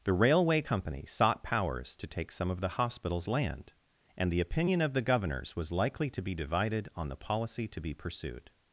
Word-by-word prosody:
The 95 - +3
Railway 155 - +6
Company 80 - -3
sought - - +4
powers 65 0 -1
to - - -8
take - - -6
some 90 0 -1
of 90 - -7
the 95 +1 -3
Hospital's 90 -9 0
land, - - -2 0.4
and 90 -1 +1
the 85 - +1
opinion 165 - +2
of 155 -3 +2
the 135 - +2
Governors 95 - 0
was 85 0 -3
likely 130 - +1
to 95 - -5
be 95 0 -4
divided 100 +8 -1
on 85 -4 -5
the 65 - -8
policy 110 +5 -2
to 105 -6 -10
be 80 -3 -6
pursued. - - -7
95 Hz, 200 wpm, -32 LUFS, 85-120 Hz, 0.4 s, Railway